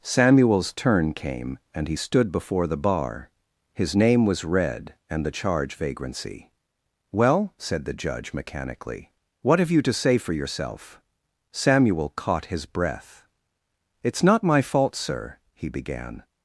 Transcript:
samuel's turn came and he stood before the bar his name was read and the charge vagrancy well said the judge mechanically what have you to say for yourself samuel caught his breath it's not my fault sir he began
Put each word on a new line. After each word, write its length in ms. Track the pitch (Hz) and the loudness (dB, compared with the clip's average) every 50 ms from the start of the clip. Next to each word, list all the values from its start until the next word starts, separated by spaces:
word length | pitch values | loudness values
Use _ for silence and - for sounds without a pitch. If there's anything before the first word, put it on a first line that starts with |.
samuel's 720 | _ - - 131 123 127 135 135 127 117 104 95 87 - - | _ 0 2 6 8 8 8 8 8 6 4 2 2 -2 -8
turn 400 | - - 131 110 90 80 78 76 | -2 0 2 4 4 2 0 -4
came 460 | - - 71 65 62 62 64 67 - _ _ - | -6 -8 -8 -8 -8 -10 -10 -12 -12 _ _ -6
and 140 | 80 78 | -6 -4
he 80 | 78 78 | -4 -4
stood 380 | 73 - - - 131 120 95 | -6 -4 0 2 2 2 2
before 360 | 80 87 - - 98 90 87 | -2 -6 -4 -2 -2 -2 0
the 100 | 78 80 | -2 -2
bar 520 | 71 71 101 95 82 69 60 55 62 60 _ _ _ _ _ _ _ _ _ _ | -2 0 0 0 0 -2 -6 -8 -10 -14 _ _ _ _ _ _ _ _ _ _
his 220 | - 95 76 87 | -4 -4 0 2
name 300 | 101 107 117 123 120 113 | 4 4 6 6 4 4
was 200 | 101 92 - - | 2 2 0 -2
read 500 | 80 87 92 87 71 58 55 - - - _ _ _ | 0 0 0 0 0 -4 -8 -12 -18 -20 _ _ _
and 160 | 80 78 76 | -6 -4 -4
the 60 | 76 | -4
charge 460 | - - - 101 87 78 69 65 - | -6 -4 -4 -2 -2 -2 -2 -6 -6
vagrancy 760 | - 80 71 67 - 67 65 65 - - 50 50 - - _ _ _ _ _ _ _ _ _ _ _ _ _ - | -6 -6 -6 -6 -8 -10 -10 -10 -10 -12 -12 -14 -16 -20 _ _ _ _ _ _ _ _ _ _ _ _ _ 0
well 400 | 101 117 127 151 190 214 190 _ | 2 2 4 4 2 -2 -4 _
said 280 | _ - - 92 80 67 | _ -8 -6 -6 -4 -4
the 80 | 71 71 | -8 -8
judge 400 | 69 - 78 62 60 - - - | -6 -6 -6 -6 -6 -10 -8 -8
mechanically 800 | 71 67 - - 73 65 64 60 _ - 62 58 - - _ _ _ _ _ _ _ | -8 -8 -8 -10 -10 -8 -10 -10 _ -12 -12 -12 -12 -14 _ _ _ _ _ _ _
what 180 | - 120 160 180 | 2 2 2 2
have 120 | 180 156 | 2 2
you 100 | 175 156 131 | 2 2 2
to 100 | 135 113 | 2 -2
say 240 | - - 135 127 | 0 2 2 2
for 160 | 120 - - 85 | 2 0 -2 -4
yourself 680 | 76 67 - - - 76 60 52 - - - - _ _ _ _ _ _ _ _ _ _ _ - | -4 -4 -6 -6 -8 -8 -8 -8 -14 -16 -20 -20 _ _ _ _ _ _ _ _ _ _ _ -10
samuel 560 | - - 143 135 139 131 110 90 80 76 73 | 0 2 4 6 6 6 4 4 2 -2 -4
caught 360 | _ - - - 90 82 - | _ -6 -2 -2 -2 -2 -2
his 200 | - 87 80 73 | -6 -8 -8 -8
breath 580 | - _ 90 87 80 58 - - - - - _ _ _ _ _ _ _ _ _ _ _ _ _ _ _ _ - | -6 _ -2 -2 -2 -4 -8 -14 -20 -20 -20 _ _ _ _ _ _ _ _ _ _ _ _ _ _ _ _ -4
it's 180 | 123 - - | -4 0 2
not 220 | - 180 - 226 - | 4 4 4 4 2
my 180 | 175 151 143 | 2 2 2
fault 340 | 131 - - 139 135 127 - | 2 2 0 0 0 0 -2
sir 420 | - - - - - - 60 - _ _ _ _ | -6 -6 -6 -6 -6 -8 -12 -16 _ _ _ _
he 160 | _ - 78 | _ -10 -6
began 540 | 69 69 64 - 69 60 60 58 57 52 - _ _ _ | -6 -8 -6 -6 -8 -8 -8 -12 -14 -16 -18 _ _ _